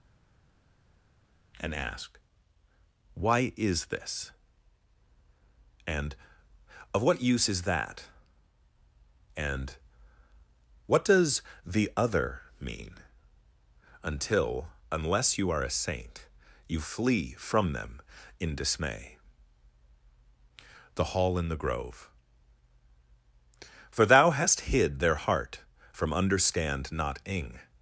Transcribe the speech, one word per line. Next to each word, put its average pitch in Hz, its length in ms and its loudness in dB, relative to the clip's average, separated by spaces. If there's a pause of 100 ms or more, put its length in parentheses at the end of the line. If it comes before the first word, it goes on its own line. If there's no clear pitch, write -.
(1600)
and 80 140 -4
ask:" - 440 -8 (960)
Why 117 420 2
is 104 300 0
this?" - 460 -10 (1500)
and" 73 300 -4 (800)
Of 101 80 4
what 151 180 4
use 123 280 2
is 92 140 -2
that?" 80 420 -4 (1300)
and" 67 400 -4 (1080)
"What 156 180 6
does 180 380 4 (220)
the 98 320 0
other 90 440 0 (180)
mean?" 55 400 -12 (1040)
until, 73 680 -2 (200)
unless 80 480 0
you 95 120 0
are 73 120 0
a - 160 -4
saint, - 480 -8 (420)
you 82 100 -4
flee 92 560 -2
from 98 380 0
them 55 300 -10 (360)
in 80 160 -4
dismay. 67 640 -6 (1800)
The - 200 -2
Hall 92 240 2
in 85 100 -2
the 80 80 -4
Grove." 60 540 -6 (1800)
For 113 160 4
thou 139 240 10
hast - 420 0
hid 73 280 2
their 82 160 4
heart 78 460 -2 (320)
from 78 200 -2
understand 82 800 0
not 76 320 -4
ing." 76 360 -8 (200)